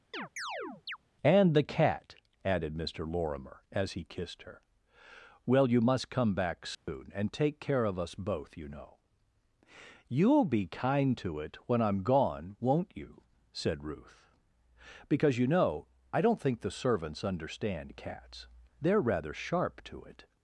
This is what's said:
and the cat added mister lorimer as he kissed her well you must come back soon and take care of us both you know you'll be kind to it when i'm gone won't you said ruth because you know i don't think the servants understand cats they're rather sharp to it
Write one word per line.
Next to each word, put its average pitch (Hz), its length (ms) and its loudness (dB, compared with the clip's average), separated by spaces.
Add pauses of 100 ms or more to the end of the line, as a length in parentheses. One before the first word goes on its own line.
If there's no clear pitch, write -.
(1200)
and 180 300 6
the 147 100 6
cat - 520 0 (300)
added 80 280 0
mister 78 300 -6
lorimer 78 580 -4 (100)
as 98 200 -2
he 87 140 -8
kissed - 380 -10
her - 180 -20 (840)
well 131 220 6
you 120 140 4
must 127 260 2
come 113 260 0
back 87 320 -2
soon 67 480 -10
and 101 160 -4
take 151 300 -2
care 131 240 0
of 95 140 -2
us 87 160 -6
both 90 420 -6
you 73 140 -12
know 69 300 -16 (1080)
you'll 226 380 4
be 110 200 2
kind 135 520 0
to 78 220 -4
it 76 260 -10
when 120 160 2
i'm 98 220 2
gone 95 540 0
won't 139 380 0
you - 280 -16 (280)
said 76 320 -4
ruth - 460 -12 (800)
because 143 260 4
you 123 100 4
know 127 420 2 (260)
i 156 80 2
don't 220 180 2
think 123 220 0
the 101 80 -2
servants 82 520 -2
understand 82 760 -6
cats - 500 -14 (320)
they're 185 220 2
rather 82 320 0
sharp - 500 -4
to 69 200 -14
it - 200 -20 (200)